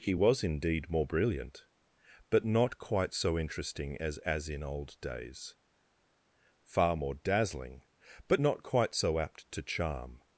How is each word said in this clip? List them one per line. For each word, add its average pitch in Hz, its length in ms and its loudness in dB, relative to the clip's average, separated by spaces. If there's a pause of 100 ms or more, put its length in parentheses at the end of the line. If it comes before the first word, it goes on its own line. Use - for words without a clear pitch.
He 95 140 2
was 101 320 4
indeed 80 440 0
more 80 160 2
brilliant, 80 640 -2 (640)
but 110 160 4
not 113 320 4
quite 95 380 -2
so 85 200 2
interesting 76 600 -4
as 78 220 -4
as 78 280 -4
in 73 140 -6
old 73 400 -6
days; 62 540 -10 (1080)
far 85 340 2
more 69 200 -4
dazzling, 73 680 -2 (460)
but 139 120 4
not 143 240 2
quite - 320 2
so 80 260 2
apt - 340 -6
to 98 80 -6
charm. 64 600 -6 (160)